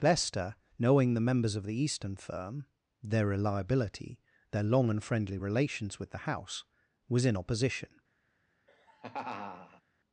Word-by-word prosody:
Lester, - - +3 0.2
knowing 125 0 +6
the 115 - +2
members 115 -3 +3
of 110 - -4
the 105 +2 -4
Eastern 120 -7 -1
firm, 115 +9 -9 0.4
their 110 -1 +2
reliability, 105 +5 -1 0.3
their 105 -1 -1
long 120 +3 +5
and 105 0 -1
friendly 105 -5 -1
relations 100 +1 -1
with - - -9
the - - -9
house, - - -5 0.5
was 125 +1 +3
in 125 -6 +4
opposition. 115 +7 -2
110 Hz, 125 wpm, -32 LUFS, 100-125 Hz, 0.5 s, knowing